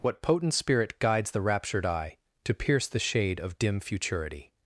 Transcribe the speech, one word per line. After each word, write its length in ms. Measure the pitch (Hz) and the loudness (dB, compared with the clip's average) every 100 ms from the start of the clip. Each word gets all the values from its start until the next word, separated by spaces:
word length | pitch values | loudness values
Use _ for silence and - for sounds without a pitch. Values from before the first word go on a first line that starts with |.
What 220 | 123 - | -2 0
potent 320 | - 170 165 | 0 2 2
spirit 420 | - - 127 110 - | 0 2 2 2 0
guides 320 | 117 110 104 | 2 2 0
the 120 | 107 | 0
raptured 440 | 98 101 - 101 | 2 0 0 -2
eye 320 | 90 82 80 - _ _ | 0 -2 -4 -12 _ _
To 100 | - | -4
pierce 320 | 117 - 139 - | -2 2 0 0
the 100 | 117 | -2
shade 420 | - 117 98 92 | 0 0 0 -2
of 200 | 90 - | -6 -2
dim 200 | 110 101 | -2 -2
futurity? 720 | - 101 - 90 78 73 - _ | -4 -6 -2 -4 -4 -10 -16 _